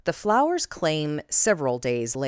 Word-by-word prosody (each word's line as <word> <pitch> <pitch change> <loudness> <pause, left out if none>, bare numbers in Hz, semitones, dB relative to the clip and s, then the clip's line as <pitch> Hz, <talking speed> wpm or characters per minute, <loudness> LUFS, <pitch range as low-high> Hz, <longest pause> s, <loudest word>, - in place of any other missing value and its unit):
The 170 - -2
flowers 285 - +1
claim 150 -3 -3
several 140 - +2
days 120 -1 -3
later. - - -8
155 Hz, 160 wpm, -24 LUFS, 125-215 Hz, -, several